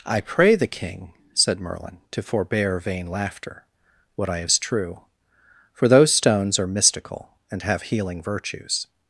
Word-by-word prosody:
"I 110 -2 -2
pray 185 - +4
the - - -1
king," - - -12 0.2
said - - +3
Merlin, 90 0 -12
"to - - -6
forbear 100 -4 -3
vain 90 -1 -7
laughter; 95 +1 -9 0.5
what 100 -2 -5
I 85 -2 -4
have 85 0 -2
is 85 - +5
true, - - -6 0.7
for 120 - +1
those 150 +5 +8
stones 100 -2 +3
are 95 - -2
mystical 100 +2 +1 0.2
and 95 - -9
have 100 -2 -2
healing 95 -7 -5
virtues. 105 +3 -5
100 Hz, 160 wpm, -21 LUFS, 90-105 Hz, 0.7 s, those